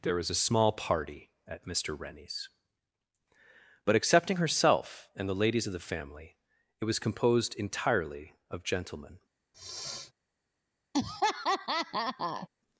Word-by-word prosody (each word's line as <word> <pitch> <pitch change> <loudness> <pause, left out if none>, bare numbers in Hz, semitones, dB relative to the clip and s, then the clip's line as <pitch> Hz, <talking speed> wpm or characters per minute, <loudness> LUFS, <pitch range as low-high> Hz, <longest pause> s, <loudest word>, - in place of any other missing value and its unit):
There - - +1
was 85 +1 -2
a 90 +1 +4
small 110 -2 +5
party 75 -8 -4
at - - -13
Mister - - -1
Rennie's; - - -9 1.4
but 105 - +4
excepting 170 - +5
herself 160 -4 +3
and 100 - -5
the 95 +1 -2
ladies 115 +1 +3
of 105 - -6
the 90 - -6
family, 75 -1 -9 0.4
it - - -4
was 110 0 0
composed 120 +1 +2
entirely 75 -7 -2 0.2
of 90 - -9
gentlemen. 80 -6 -6
100 Hz, 110 wpm, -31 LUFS, 85-115 Hz, 1.4 s, small